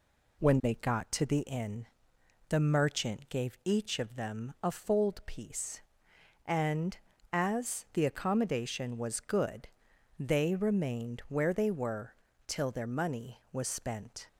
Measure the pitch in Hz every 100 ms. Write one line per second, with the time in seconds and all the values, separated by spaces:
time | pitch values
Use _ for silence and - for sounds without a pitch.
0 | _ _ _ _ 151 135 123 113 - 113
1 | - - 147 147 - 131 107 107 117 _
2 | _ _ _ _ _ 156 151 151 147 -
3 | 120 104 - 135 123 - 185 208 - -
4 | 113 123 110 107 120 - 175 - - 208
5 | 208 196 - - 110 - - - _ _
6 | _ - - _ - 131 156 156 170 -
7 | _ _ - 175 185 226 247 - - -
8 | 147 - 185 214 214 127 123 - 123 120
9 | 117 110 - 202 117 104 - - _ _
10 | _ - 135 147 160 185 214 208 139 120
11 | 117 120 - 143 156 180 214 165 120 110
12 | 113 _ _ _ - - 135 120 117 127
13 | 170 123 120 - _ 131 127 - - 110
14 | 104 - -